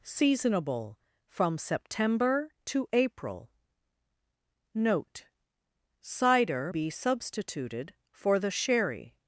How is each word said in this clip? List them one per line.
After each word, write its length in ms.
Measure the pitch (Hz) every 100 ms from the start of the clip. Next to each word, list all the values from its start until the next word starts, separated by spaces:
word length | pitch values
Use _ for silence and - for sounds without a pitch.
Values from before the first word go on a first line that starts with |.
Seasonable 920 | - - 285 269 247 196 143 120 107 110 _ _ _
from 300 | - 175 160
September 920 | - 190 _ - 220 226 247 277 302 _
to 220 | - 277 247
April. 600 | 240 254 - 120 92 - _ _ _ _ _ _ _ _ _ _ _ _
Note. 540 | 220 226 180 - - _ _ _ _ _ _ _ _
Cider 760 | - - 254 254 208 131 147
be 200 | 160 156
substituted 1040 | - 247 247 - - - - 123 113 156 _ _
for 260 | _ 202 196
the 120 | 196
sherry. 680 | - - 240 180 104 85 _